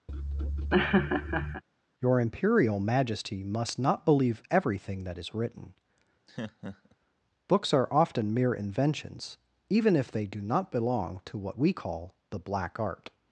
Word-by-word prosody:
Your 125 0 +4
imperial 115 - +3
majesty 110 -3 -1
must 110 +4 -3
not 130 - +1
believe 130 -7 +4
everything 100 - 0
that 90 -1 -8
is 90 0 -9
written; 115 +1 -6 1.7
books - - +3
are - - +3
often 135 -9 +3
mere 125 0 +2
inventions, 115 +9 -3 0.3
even 215 0 +5
if 135 -6 +1
they 105 -2 -3
do 105 +1 -9
not 180 - -1
belong 115 - -2
to - - -10
what 100 +1 -8
we 165 +8 +3
call 85 - -8 0.2
the - - -8
black - - -5
art! - - -5
115 Hz, 125 wpm, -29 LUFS, 100-135 Hz, 1.7 s, even